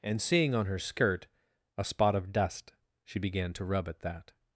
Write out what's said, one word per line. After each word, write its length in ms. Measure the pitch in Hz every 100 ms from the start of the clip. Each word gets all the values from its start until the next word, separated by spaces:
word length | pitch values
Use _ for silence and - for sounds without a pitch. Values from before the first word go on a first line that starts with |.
And 180 | 107 110
seeing 340 | - 175 156
on 100 | 120
her 140 | 101 92
skirt 480 | - - 107 90 - _ _ _ _ -
a 60 |
spot 320 | 98 - 104
of 160 | 101 92
dust 420 | 104 92 - - _ _ _
she 160 | - 104
began 340 | 98 95 90
to 120 | 85
rub 220 | 92 98 87
at 120 | 87
that. 340 | 85 82 - _ _